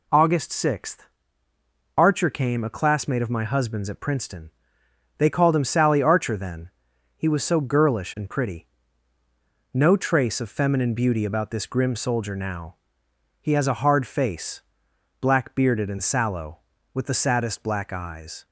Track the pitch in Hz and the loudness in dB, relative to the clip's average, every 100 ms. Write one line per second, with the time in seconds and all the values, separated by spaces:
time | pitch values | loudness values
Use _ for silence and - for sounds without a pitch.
0 | _ 151 160 165 - - 156 104 - - | _ 4 4 2 -2 -4 -2 -2 -8 -16
1 | _ _ _ _ _ _ _ _ _ - | _ _ _ _ _ _ _ _ _ 4
2 | 180 190 165 - 127 120 110 - 156 151 | 4 4 -2 0 -2 0 -4 0 2 2
3 | - 123 117 120 107 139 120 110 101 98 | 0 -2 -2 -2 -2 -2 -2 -4 -6 -6
4 | - 139 - 87 78 _ _ _ _ _ | -4 -4 -6 -12 -14 _ _ _ _ _
5 | _ _ 151 165 170 156 135 165 156 147 | _ _ 0 4 4 4 0 2 4 4
6 | 131 175 - 104 92 82 82 _ _ _ | 4 4 2 -4 -6 -8 -14 _ _ _
7 | _ _ 160 151 - 170 127 143 156 113 | _ _ -2 -2 0 -2 2 4 4 2
8 | 90 - 101 - 117 82 _ _ _ _ | -4 -8 -6 -4 -4 -6 _ _ _ _
9 | _ _ _ _ _ _ _ 127 151 190 | _ _ _ _ _ _ _ 2 4 4
10 | - 160 120 - 113 - 143 139 123 113 | 2 2 2 -2 -6 -2 0 2 0 0
11 | 123 113 104 107 107 110 - 127 127 117 | 0 2 0 -2 -4 -6 -2 0 0 -2
12 | - 117 104 98 95 87 82 _ _ _ | -2 -4 -4 -6 -6 -6 -10 _ _ _
13 | _ _ _ _ - 147 135 117 143 143 | _ _ _ _ -2 0 0 0 2 2
14 | 127 - 123 85 - - _ _ _ _ | 0 -2 -2 -4 -10 -14 _ _ _ _
15 | _ _ 131 135 - - 131 110 101 98 | _ _ 0 0 0 0 2 2 -2 -4
16 | - 131 113 90 78 78 _ _ _ 131 | -4 -2 -2 -4 -10 -14 _ _ _ -8
17 | 131 131 143 120 117 - - 104 95 92 | -4 -2 0 0 -2 -6 -4 -4 -4 -10
18 | 87 80 78 - _ | -10 -12 -16 -20 _